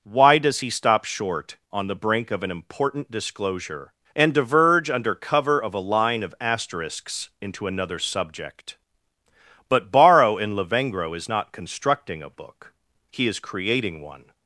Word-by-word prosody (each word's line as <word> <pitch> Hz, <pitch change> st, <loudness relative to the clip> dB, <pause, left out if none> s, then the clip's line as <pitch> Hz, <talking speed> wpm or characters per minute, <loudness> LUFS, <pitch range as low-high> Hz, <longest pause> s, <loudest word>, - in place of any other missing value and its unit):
Why 135 Hz, +7 st, +7 dB
does 145 Hz, -2 st, 0 dB
he 130 Hz, -, -5 dB
stop 110 Hz, -1 st, +2 dB
short -, -, -6 dB, 0.2 s
on 100 Hz, -1 st, -4 dB
the 100 Hz, -, -5 dB
brink 110 Hz, +4 st, -2 dB
of -, -, -4 dB
an 95 Hz, -, -4 dB
important 140 Hz, -, -5 dB
disclosure, 100 Hz, -4 st, -7 dB, 0.2 s
and 155 Hz, +1 st, +4 dB
diverge 155 Hz, +4 st, +4 dB
under 120 Hz, -2 st, -1 dB
cover 145 Hz, 0 st, +1 dB
of 110 Hz, -, -7 dB
a -, -, -3 dB
line 110 Hz, +3 st, 0 dB
of -, -, -9 dB
asterisks 115 Hz, -1 st, -5 dB
into 100 Hz, 0 st, -9 dB
another 95 Hz, 0 st, -5 dB
subject? 80 Hz, -1 st, -6 dB, 0.9 s
But -, -, +1 dB
Borrow 105 Hz, -, +8 dB
in 105 Hz, -1 st, -4 dB
'Lavengro' 100 Hz, -3 st, -2 dB
is 85 Hz, -, -9 dB
not -, -, -4 dB
constructing 75 Hz, -, -4 dB
a 70 Hz, -, -14 dB
book, -, -, -21 dB, 0.4 s
he 130 Hz, -2 st, -1 dB
is 105 Hz, -, -3 dB
creating 100 Hz, -4 st, -3 dB
one. 75 Hz, 0 st, -18 dB
110 Hz, 155 wpm, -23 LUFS, 95-135 Hz, 0.9 s, Borrow